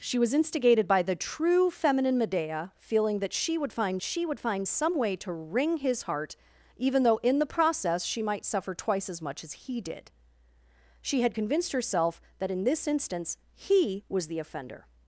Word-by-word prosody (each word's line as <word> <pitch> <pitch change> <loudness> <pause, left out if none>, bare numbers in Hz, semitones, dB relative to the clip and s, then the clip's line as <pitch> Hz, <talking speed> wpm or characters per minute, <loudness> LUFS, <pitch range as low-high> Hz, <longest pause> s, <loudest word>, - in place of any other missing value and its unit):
She 250 - -1
was 240 0 +3
instigated 260 - +4
by 190 -2 +5
the 185 +1 -1
true 350 - +2
feminine 265 -6 +2
Medea 175 -6 -2
feeling 215 -2 +1
that 195 -1 -4
she 330 - +1
would 295 -4 -2
find 190 -5 -2
she 340 - -2
would 305 -4 -3
find 195 -5 -2
some 320 - +1
way 215 -6 +1
to 185 0 -8
wring 230 - -1
his 260 -5 -1
heart, 150 +1 -5 0.4
even 265 +1 +2
though 225 -2 +5
in 255 +4 +4
the 300 - +2
process 270 - +1
she 225 - -2
might 210 -2 -2
suffer 190 -2 -2
twice 195 0 -2
as 170 -2 -7
much 150 +1 -7
as 155 - -12
he 245 -3 -4
did. 165 -5 -11 0.9
She 270 -3 0
had 235 -3 +1
convinced 290 +11 -1
herself 180 -10 0 0.2
that 190 0 -3
in 185 0 -2
this 300 +5 +1
instance 185 - -2 0.2
he 335 - +2
was 185 -5 -2
the 165 0 -6
offender. 155 -4 -10
220 Hz, 190 wpm, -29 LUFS, 185-280 Hz, 0.9 s, by